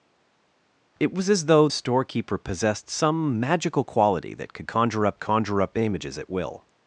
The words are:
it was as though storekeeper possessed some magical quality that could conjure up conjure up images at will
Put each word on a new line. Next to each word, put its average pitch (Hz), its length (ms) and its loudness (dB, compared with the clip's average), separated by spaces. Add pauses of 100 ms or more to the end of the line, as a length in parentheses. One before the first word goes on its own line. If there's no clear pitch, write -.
(1000)
it 151 140 0
was 180 160 -2
as 190 180 2
though 151 240 8
storekeeper 123 680 -2
possessed 104 540 -2
some 156 500 0
magical 151 440 0
quality 90 500 0
that 67 180 -12
could - 160 -14
conjure 110 400 0
up - 160 -2
conjure 104 420 0
up 95 160 -2
images 78 400 -4
at - 120 -12
will 87 380 -6 (180)